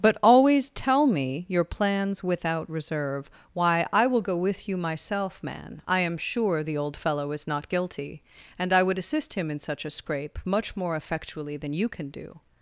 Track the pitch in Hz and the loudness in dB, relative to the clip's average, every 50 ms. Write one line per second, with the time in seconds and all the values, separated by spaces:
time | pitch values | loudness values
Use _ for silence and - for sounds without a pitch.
0 | - 220 208 - - 214 247 254 262 285 285 285 254 - _ - - 269 262 277 | 6 4 4 6 8 8 10 10 10 8 6 4 2 -2 _ -4 0 2 4 4
1 | 302 277 196 143 135 127 131 151 180 - 185 175 170 - - - 208 202 196 196 | 4 4 4 2 0 -2 -4 -6 -4 0 0 0 0 0 0 0 0 2 2 0
2 | 196 196 196 - - 180 175 170 - 165 165 160 - - 160 160 151 - 160 151 | 0 -2 -4 -4 -2 -2 -2 0 0 -2 -2 -2 -4 -4 -6 -6 -4 -4 -4 -4
3 | 147 139 139 139 139 - - - - _ _ 175 175 170 170 165 170 - - 202 | -2 -4 -4 -6 -8 -12 -20 -20 -20 _ _ 0 2 2 4 2 0 2 2 2
4 | 240 262 254 233 185 - 180 170 180 196 196 - - - 190 180 175 160 160 160 | 4 4 2 2 0 0 -2 0 0 0 -2 -2 -4 -4 -4 -2 -2 -4 -4 -4
5 | - - 208 202 196 185 - - - 139 123 - 147 - - 151 - - 185 185 | -4 -4 -2 -2 -4 -4 -6 -8 -10 -8 -8 -10 -12 -14 -14 -12 -4 0 0 2
6 | 180 170 170 165 - - - 240 226 202 170 156 151 156 151 147 147 147 147 - | 2 0 -2 -4 -6 -4 -2 0 0 2 0 0 -2 -2 -2 -2 -2 -4 -6 -4
7 | - 165 151 143 143 143 147 151 - - 151 147 143 - - 180 180 180 - - | -2 -2 -2 0 -2 -4 -4 -6 -4 -4 -4 -4 -4 -2 -2 -2 -2 -2 -6 -10
8 | 143 147 147 151 _ _ - - - - - - 180 185 185 185 185 185 185 185 | -10 -10 -12 -16 _ _ -20 -20 -20 -20 -8 -6 0 4 4 4 4 4 0 -2
9 | 175 - 302 311 - - - 196 165 156 151 147 - - 147 - - 151 - - | -2 -2 -2 -2 -2 -2 -4 -4 -4 -4 -4 -6 -4 -6 -6 -6 -6 -8 -8 -8
10 | - - 156 139 147 151 _ - - 180 190 214 220 - - 196 185 175 165 156 | -4 -4 -4 -4 -4 -6 _ -8 -4 0 -2 0 -2 -4 -6 -4 -4 -2 -2 -4
11 | - - 165 156 - - - 151 147 147 147 143 151 143 147 165 214 233 - - | -4 -4 -6 -6 -6 -10 -10 -8 -8 -6 -6 -6 -4 -4 -2 0 -2 -2 -2 -8
12 | 151 139 139 - - - - 160 _ _ _ _ | -10 -10 -10 -12 -14 -14 -16 -20 _ _ _ _